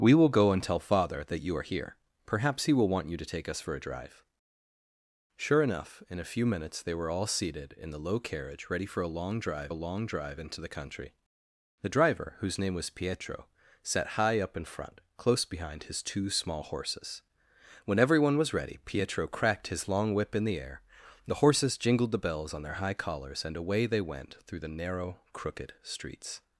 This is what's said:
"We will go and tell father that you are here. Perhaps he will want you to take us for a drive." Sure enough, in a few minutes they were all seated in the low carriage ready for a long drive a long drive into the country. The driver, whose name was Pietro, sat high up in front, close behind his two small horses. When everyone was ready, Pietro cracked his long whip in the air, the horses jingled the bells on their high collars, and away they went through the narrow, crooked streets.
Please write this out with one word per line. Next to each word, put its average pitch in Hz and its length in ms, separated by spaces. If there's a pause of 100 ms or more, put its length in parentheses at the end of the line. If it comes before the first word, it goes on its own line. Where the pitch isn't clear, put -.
"We 120 140
will 160 140
go 104 220
and 95 120
tell 85 160
father 78 460
that 78 180
you 85 120
are - 140
here. 87 260 (300)
Perhaps 131 400
he 156 80
will 120 140
want 92 200
you 82 100
to 82 80
take 82 220
us 78 140
for 80 140
a 71 60
drive." 64 440 (1120)
Sure 151 260
enough, 95 460
in 90 100
a 85 160
few 117 120
minutes 85 360
they 85 120
were 82 160
all 92 160
seated 76 480
in 82 160
the 76 100
low 90 180
carriage 71 520
ready 92 160
for - 160
a 85 120
long 95 260
drive 73 340
a 80 120
long 92 260
drive 73 340
into 78 200
the - 160
country. 69 380 (680)
The 101 80
driver, 143 500
whose 95 180
name 98 160
was 85 160
Pietro, - 560 (380)
sat - 340
high 110 220
up 92 160
in 82 80
front, - 380 (160)
close - 280
behind 78 380
his - 180
two 98 300
small 80 320
horses. - 580 (640)
When 101 160
everyone 143 360
was 151 160
ready, 73 340
Pietro 95 420
cracked - 400
his 87 200
long 101 280
whip 101 180
in 107 120
the 98 120
air, 65 240 (460)
the - 140
horses 143 360
jingled 120 320
the 107 160
bells 78 280
on 76 100
their 76 160
high 98 180
collars, 69 480
and 80 100
away 101 300
they 110 160
went 73 360 (100)
through 85 120
the 78 160
narrow, 90 440 (120)
crooked - 420 (100)
streets. - 560 (200)